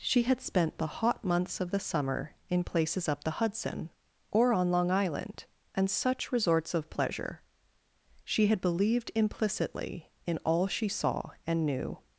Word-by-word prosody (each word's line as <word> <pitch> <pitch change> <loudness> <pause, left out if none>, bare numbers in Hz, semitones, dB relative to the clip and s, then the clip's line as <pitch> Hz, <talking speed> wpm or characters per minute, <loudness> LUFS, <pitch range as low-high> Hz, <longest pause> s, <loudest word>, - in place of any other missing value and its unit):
She 245 -2 +4
had 260 +1 +2
spent 170 -4 0
the 160 +5 -4
hot 235 +1 +2
months 180 0 0
of 180 - -1
the 200 - 0
summer 145 -4 -2 0.2
in 180 0 +2
places 165 +1 0
up 145 -1 -1
the 160 -1 -2
Hudson, 220 -6 -2 0.4
or 240 +3 +5
on 180 -5 +3
Long 175 0 +3
Island, 190 +1 -1 0.3
and 195 0 +2
such 255 +4 0
resorts 165 -10 +2
of 160 -2 -1
pleasure. - - -3 0.8
She 215 -1 +3
had 215 -3 +2
believed 200 +7 +1
implicitly 215 -5 -1 0.2
in 170 -2 0
all 170 +4 +3
she 215 +1 -1
saw - - -1
and 165 -1 +1
knew. 140 -3 -2
180 Hz, 165 wpm, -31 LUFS, 165-215 Hz, 0.8 s, or